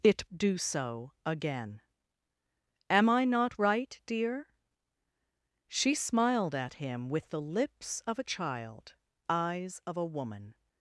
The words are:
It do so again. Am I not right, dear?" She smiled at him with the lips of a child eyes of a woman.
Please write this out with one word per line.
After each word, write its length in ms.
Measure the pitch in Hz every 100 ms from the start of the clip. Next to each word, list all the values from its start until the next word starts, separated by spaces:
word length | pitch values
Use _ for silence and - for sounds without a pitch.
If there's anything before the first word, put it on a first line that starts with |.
It 200 | 214 190 -
do 220 | 175 208 185
so 560 | - 147 127 117 127 _ 160
again. 540 | 160 156 131 110 107 _ _ _ _ _ _ _ _ _ _ _
Am 200 | 190 226
I 160 | 247
not 340 | 254 247 240 -
right, 420 | 202 214 269 - -
dear?" 400 | 226 226 262 302 _ _ _ _ _ _ _ _ _ _ _ _
She 280 | - 262
smiled 600 | 294 - 233 240 247 175
at 200 | 139 127
him 340 | - 139 123 127
with 220 | 151 -
the 100 | 156
lips 640 | 147 185 285 _ - - -
of 120 | 226
a 60 |
child 720 | - - 165 123 113 113 - - _ _ -
eyes 540 | 170 170 175 185 - -
of 120 | 170
a 80 | 170
woman. 500 | 151 123 104 101 - _ _